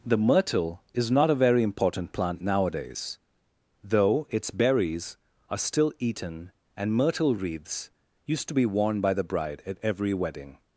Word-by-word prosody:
The 120 -2 +2
Myrtle 110 - +2
is 120 -1 0
not 145 +4 +5
a 155 - +5
very 125 -2 +5
important 90 -5 -1
plant 90 -1 -3
nowadays, 95 -1 -2 0.6
though 105 +8 +3
its 110 -1 -2
berries 115 -10 +1 0.3
are - - -5
still 155 0 +2
eaten 90 -7 -6 0.2
and 105 +2 -1
myrtle 145 +1 +2
wreaths 85 -7 -6 0.3
used 155 -1 -2
to 155 - -7
be 130 -2 +4
worn 105 -1 +1
by 95 -1 +3
the 95 0 -1
bride 75 -3 -4
at 95 -1 -7
every 100 -2 -1
wedding. 70 -7 -6
100 Hz, 155 wpm, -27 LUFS, 90-125 Hz, 0.6 s, not